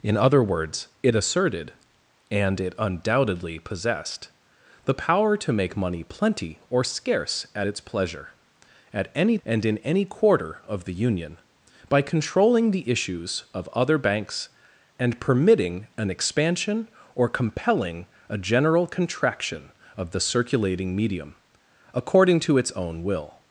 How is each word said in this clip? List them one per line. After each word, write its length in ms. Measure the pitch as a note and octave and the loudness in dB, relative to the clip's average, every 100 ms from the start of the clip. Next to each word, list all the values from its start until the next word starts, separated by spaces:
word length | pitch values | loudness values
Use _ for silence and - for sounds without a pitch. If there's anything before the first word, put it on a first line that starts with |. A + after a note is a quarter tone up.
In 160 | G#2 G#2+ | 0 4
other 260 | B2 C#3 | 6 6
words, 440 | G#2+ E2+ D#2+ - - _ | 4 0 -2 -8 -12 _
it 100 | B2+ | 2
asserted 600 | A2+ - F3 F#3 F2 - - _ _ _ _ _ | 2 0 0 0 -2 -10 -16 _ _ _ _ _
(and 280 | G#2 G2 F#2+ | 0 0 0
it 140 | F#2 - | -4 -4
undoubtedly 800 | G#2+ F2 A2 B2 A#2+ F2 F2 D#2+ | -4 -2 0 2 2 -2 -6 -10
possessed) 720 | - F#2 A2 F2 - - - _ _ _ _ - | -10 -4 -4 -4 -8 -14 -18 _ _ _ _ -8
the 100 | - | -4
power 420 | C3+ - F3+ G#3+ G#3 | -2 0 2 2 0
to 160 | - | 0
make 240 | A2 F#2 G#2 | 0 0 -2
money 260 | F#2 F2 | -4 -4
plenty 560 | D#2+ - G#3+ G#3 E2 D#2 _ | -10 -2 -2 0 -8 -12 _
or 120 | B2 | -2
scarce 640 | B2+ - - G3 D#2 - - | 0 -4 -2 -2 -2 -6 -6
at 140 | G#2 | -2
its 160 | G2+ - | -2 -4
pleasure, 480 | - G#2 F2+ D#2+ D2 _ _ _ _ - _ | -6 -2 -2 -4 -16 _ _ _ _ -20 _
at 180 | G#2 F#2+ | -6 -4
any 240 | C#3 G3+ A3 | 0 2 0
and 220 | - A2+ | 0 0
in 140 | A2 G#2+ | 0 -2
any 260 | C3+ F3+ | 0 -2
quarter 560 | G3 - G#3+ F3+ D#2+ - - | -2 2 4 4 0 -12 -8
of 160 | G#2 | -8
the 100 | F#2+ | -6
Union, 460 | F2+ A#2+ F#2+ D#2 D#2+ _ _ _ _ - | -2 0 0 -4 -14 _ _ _ _ 0
by 140 | C#3+ | 0
controlling 680 | C#3 D#3+ D3 F#3 G#3+ A#3 A3+ | 2 -2 0 2 4 4 2
the 180 | F#3+ A#2 | 0 -2
issues 580 | A#2+ - F2 F2 - - | -2 -2 -8 -8 -10 -8
of 160 | F#2+ F2 | -10 -6
other 280 | A#2+ B2+ D#3 | -2 2 2
banks 520 | G#2 G#2+ G2 - - _ _ _ _ - | 2 -2 -4 -10 -12 _ _ _ _ -2
and 200 | B2 A#2 | -2 0
permitting 680 | - B2+ F3 G#3+ F2 F2+ A2 - | 0 4 6 4 2 -4 -10 -4
an 140 | G#2 | -4
expansion 760 | F2+ - - D#3+ F3 - G#3+ A3 - - | -2 -2 0 0 0 -2 -4 -6 -16 -12
or 120 | - A#2+ | -2 0
compelling 800 | - A2+ - - G3+ F2+ E2+ F2 _ _ | 0 -2 -2 0 0 -2 -6 -14 _ _
a 80 | G#2+ | -8
general 480 | F#2 A#2 D#3 E3 | 0 2 4 2
contraction 840 | F3 - E3+ - - - - D#2 C#2 _ - - | 2 -2 -4 0 -2 -2 -8 -10 -14 _ -16 -8
of 140 | F2 | -4
the 80 | F#2 | -2
circulating 760 | - B2 A#2+ B2 G2 F2+ F#2 | 0 0 0 0 0 0 -2
medium, 380 | F#2+ A2 F2+ D2 - _ _ _ _ _ | 0 -2 -2 -8 -18 _ _ _ _ _
according 440 | B2+ - F#3+ F#3 E3+ | -8 2 6 6 4
to 200 | E3 C3+ | 4 2
its 120 | A#2+ | 2
own 280 | - F2 E2 | -4 -6 -4
will. 380 | F2 F2+ D2 - _ | -4 -4 -6 -18 _